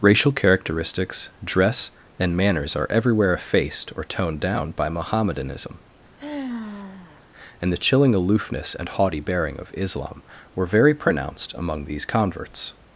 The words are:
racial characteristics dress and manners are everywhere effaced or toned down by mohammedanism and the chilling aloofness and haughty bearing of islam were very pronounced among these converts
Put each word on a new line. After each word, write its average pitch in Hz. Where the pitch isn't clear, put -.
racial 104
characteristics 92
dress -
and 90
manners 87
are 76
everywhere 110
effaced -
or -
toned 82
down 85
by 78
mohammedanism 80
and 90
the 85
chilling 131
aloofness 98
and -
haughty 92
bearing 76
of -
islam -
were 95
very 113
pronounced 73
among 78
these 73
converts -